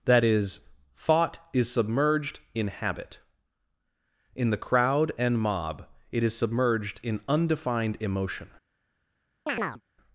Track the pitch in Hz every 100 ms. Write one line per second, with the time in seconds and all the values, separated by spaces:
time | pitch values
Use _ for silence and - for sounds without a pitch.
0 | - 123 117 107 101 - - - _ _
1 | - 160 165 - - 127 120 123 107 120
2 | 151 151 143 - _ 113 104 - 104 87
3 | - - _ _ _ _ _ _ _ _
4 | _ _ _ - 120 107 - 123 123 143
5 | 160 - 123 120 107 95 80 80 - -
6 | _ 117 113 - 110 117 123 113 101 -
7 | 120 107 - 151 165 151 127 117 110 104
8 | 104 95 95 - - - _ _ _ _
9 | _ _ _ _ - 233 185 110 _ _
10 | _